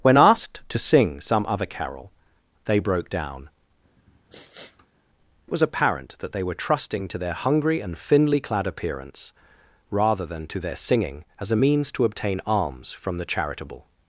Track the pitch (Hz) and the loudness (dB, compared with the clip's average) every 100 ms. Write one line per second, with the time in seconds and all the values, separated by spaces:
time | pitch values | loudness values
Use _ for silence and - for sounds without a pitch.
0 | 131 135 175 226 - - - - - 151 | 8 8 8 6 -2 -14 -6 -2 4 6
1 | 95 71 - 110 101 101 92 - 67 67 | 4 -2 0 0 0 -4 -4 -6 -8 -8
2 | 98 _ _ _ _ _ - 104 98 90 | -16 _ _ _ _ _ 0 0 2 -2
3 | - 90 73 67 69 _ _ _ _ _ | -2 -6 -6 -10 -16 _ _ _ _ _
4 | _ _ _ - - - - _ _ _ | _ _ _ -20 -20 -20 -20 _ _ _
5 | _ _ _ _ - 165 147 - 139 71 | _ _ _ _ -8 -2 -2 2 0 0
6 | 67 - - 101 90 85 - 135 - 104 | -8 -10 -8 -4 -4 -4 -2 -2 -2 -6
7 | 98 87 87 - 139 151 151 160 101 82 | -6 -6 -6 -2 0 2 0 -2 -6 -10
8 | - 147 151 147 - 107 95 - 85 69 | 2 4 6 2 0 -2 -2 -4 -6 -6
9 | 67 - - _ _ _ _ _ _ 101 | -10 -16 -18 _ _ _ _ _ _ 0
10 | 107 101 82 82 80 98 85 71 - 120 | 2 2 -4 -8 -6 -6 -6 -6 0 0
11 | 82 71 - - 101 113 139 147 139 - | 0 -8 -18 -12 -2 2 4 2 0 0
12 | 113 - 104 95 - 107 78 65 - - | 0 0 -4 -4 -2 0 -2 -6 -16 -10
13 | - 87 87 - 73 71 69 65 _ _ | -6 -6 -4 -4 -4 -6 -12 -14 _ _